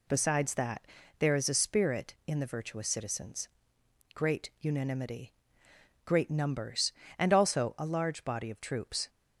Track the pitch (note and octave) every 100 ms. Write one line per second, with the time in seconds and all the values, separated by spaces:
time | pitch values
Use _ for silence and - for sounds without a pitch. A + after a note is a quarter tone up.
0 | _ C#3 - D3 C#3+ - A#2+ A2 - -
1 | - _ D3+ C#3+ C3 - - G#3+ F3+ A#2
2 | - - - D3+ C3+ A#2 - A2 G#2+ A2+
3 | G#2 - - - - _ _ _ _ _
4 | _ - D#3 D3+ - _ D#3 D3 C3+ C3
5 | B2+ A#2 B2 _ _ _ - - - _
6 | - E3+ C3 D3+ D3 B2 A2+ - - -
7 | - - F3+ G3 G3 - A#2+ - D#3 E3
8 | E3 D#3 - A#2 A2 G#2+ - B2+ - -
9 | - _ _ _